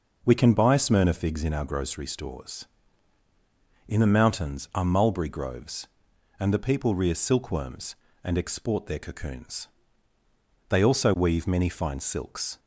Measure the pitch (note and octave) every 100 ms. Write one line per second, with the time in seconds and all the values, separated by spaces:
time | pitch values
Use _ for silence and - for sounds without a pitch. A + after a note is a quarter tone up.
0 | _ _ - A#2+ B2 A2 A2+ C#3 - G#2
1 | F2+ D#2+ E2+ D#2 D#2+ D2+ C#2 C#2+ C#2 -
2 | C#2+ - C#2 C2 - - - _ _ _
3 | _ _ _ _ _ _ _ _ - G#2
4 | A2 G#2 A2+ - D2+ C#2+ - F#2+ F2+ F#2
5 | A2 F2+ D#2 D2+ C2+ B1 C2+ - - _
6 | _ _ _ _ G2+ G2+ B2+ C3+ B2 F#2
7 | F2+ E2 - B2+ B2+ E2 C2 - - -
8 | _ _ F#2 F2 - - - G#2 - D2
9 | - - D2+ B1+ - - - _ _ _
10 | _ _ _ _ _ _ _ F#2+ G#2+ C3
11 | A#2 F2+ F2 E2+ F#2 F2+ F2+ - D#2+ C#2
12 | - D#2 - - - -